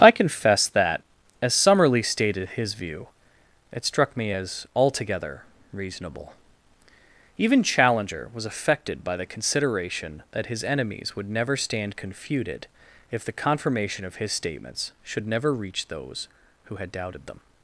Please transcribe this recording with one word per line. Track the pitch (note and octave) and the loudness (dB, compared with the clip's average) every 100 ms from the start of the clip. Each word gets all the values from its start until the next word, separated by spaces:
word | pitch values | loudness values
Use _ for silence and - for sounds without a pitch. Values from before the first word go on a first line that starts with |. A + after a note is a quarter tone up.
I | A3 | 10
confess | - F#3 - G#2+ G2+ - | 10 0 4 4 6 4
that | G#2 F2 E2 _ _ _ _ | 2 2 0 _ _ _ _
as | B2+ | 0
Summerlee | - G3 G3 D#3 A#2+ | 4 6 8 6 6
stated | A2 - G#2+ G2 F#2 | 2 0 0 0 -6
his | - A2 | -4 -6
view | G2 F2 D#2 - _ _ _ _ _ _ | -6 -8 -8 -12 _ _ _ _ _ _
it | A#2+ | -8
struck | - - C#3 B2+ | -4 2 0 0
me | G#2+ | -2
as | F#2+ F#2+ - - | -2 -4 -10 -4
altogether | B2 C3+ - G2+ F#2 D#2 C#2 - _ _ | 2 2 2 -4 -4 -6 -10 -18 _ _
reasonable. | G2 F#2+ - F2 D2 D2 - _ _ _ _ _ _ _ _ _ - | -10 -8 -8 -12 -12 -16 -20 _ _ _ _ _ _ _ _ _ -2
Even | A3 C4+ | 4 4
Challenger | G3+ - B2+ A#2 G2+ D#2+ B1 | 4 6 6 4 0 -8 -10
was | A#2 | -10
affected | G#2+ - - D3 - C#2+ | -10 -2 0 0 -2 -6
by | F2+ F2+ | -4 -4
the | |
consideration | F#2 - - C#3+ C#3 G#2 F2 - E2 D2+ - | -6 -6 -2 0 0 0 -4 -6 -8 -12 -8
that | A2+ | -6
his | A2 A2+ | -4 -6
enemies | A2 C#3 A2 G2+ - - | -2 -2 -2 -6 -8 -8
would | G2+ | -4
never | A2 A#2+ C3+ | -2 -2 -2
stand | - A2+ G#2 - | -2 -2 -4 -6
confuted | G2 - - C#3+ A2 B1 - _ - - _ | -12 -12 -4 -4 -4 -8 -12 _ -20 -20 _
if | A#2 | -6
the | - | -6
confirmation | - - - D#3 A#2+ G2+ - | -2 0 0 0 -2 -2 -6
of | F#2 | -10
his | - A2 | -6 -6
statements | - F2 C#2 A#1+ - - _ | -4 -6 -8 -12 -10 -10 _
should | - - G#2+ | -8 -6 -2
never | A2+ D3 | -2 0
reach | B2+ G2 - - | -2 -4 -8 -8
those | D#2+ C2 - - _ _ _ - | -10 -10 -12 -14 _ _ _ -14
who | G2 | -10
had | F#2 | -8
doubted | F#2 F2+ D2 - | -8 -8 -10 -16
them. | - _ _ | -18 _ _